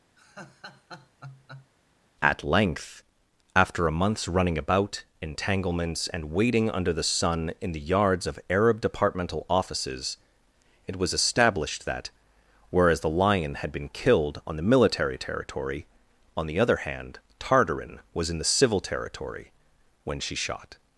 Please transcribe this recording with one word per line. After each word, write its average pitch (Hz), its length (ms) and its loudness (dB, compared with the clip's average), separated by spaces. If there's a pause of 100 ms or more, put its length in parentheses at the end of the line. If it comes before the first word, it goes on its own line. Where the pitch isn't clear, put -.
(2250)
At 73 220 2
length, 85 640 0 (500)
after 92 320 2
a 78 60 2
month's 98 340 0
running 90 320 2
about, 95 460 0 (160)
entanglements, 87 880 -2
and 78 240 -8
waiting 110 360 2
under 87 240 0
the 78 120 -2
sun 82 560 0
in 95 100 -4
the 78 100 -6
yards 92 460 2
of 73 140 -6 (100)
Arab 110 300 4
Departmental 90 680 -2
offices, 76 680 -2 (720)
it 95 80 -8
was 90 160 0
established 101 720 2
that, 64 260 -6 (600)
whereas 87 300 6
the 80 100 0
lion 87 460 2
had 78 140 -6
been 73 180 -8
killed 78 600 2
on 80 80 -6
the 80 60 -4
military 90 540 4
territory, 69 720 -6 (500)
on 82 100 -2
the 78 120 -2
other 117 180 4
hand 65 440 -10 (180)
Tartarin 98 640 0 (140)
was 85 160 -2
in 82 80 -2
the 78 60 -4
civil 107 360 2
territory - 720 -8 (500)
when 73 160 -6
she - 160 -6
shot. - 440 -8 (200)